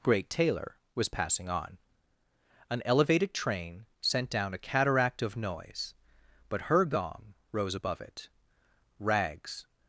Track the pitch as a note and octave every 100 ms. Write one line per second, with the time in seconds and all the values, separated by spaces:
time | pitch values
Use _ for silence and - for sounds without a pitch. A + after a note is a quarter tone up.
0 | - G#2 - - E3 G2 - - _ -
1 | A2 - D#2+ - F2+ F2 - F#2+ _ _
2 | _ _ _ _ _ _ - B2 A#2 B2+
3 | D3+ E3 F#3+ - - F#2+ E2+ F2 A2+ _
4 | - C3 B2+ A2 G2+ F#2 - C3+ C#3 C3
5 | B2 - A2+ A#2 G#2 E2 - - - _
6 | _ - - - _ G2+ - E3 F3 A2
7 | E2+ - G#2+ - _ G#2+ G2 F#2 F#2 E2+
8 | - - - _ _ _ _ _ _ _
9 | G#2 G#2+ F2 D#2+ - - - _